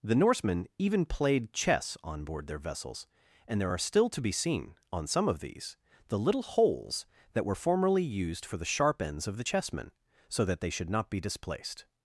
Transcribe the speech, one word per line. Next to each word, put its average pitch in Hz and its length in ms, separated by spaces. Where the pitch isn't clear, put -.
The 110 120
Norsemen 120 500
even 196 260
played 139 480
chess - 500
on 76 200
board 73 240
their 76 100
vessels, 71 480
and 104 140
there 92 80
are 90 100
still 220 320
to - 120
be 107 100
seen, - 440
on 82 120
some 190 220
of 87 120
these, - 360
the 107 100
little 139 240
holes 73 640
that - 100
were 98 120
formerly 185 500
used 95 400
for - 120
the 82 80
sharp - 380
ends 76 240
of 101 120
the 123 60
chessmen, - 500
so - 160
that 90 160
they 87 100
should 87 200
not 107 180
be 95 140
displaced. - 640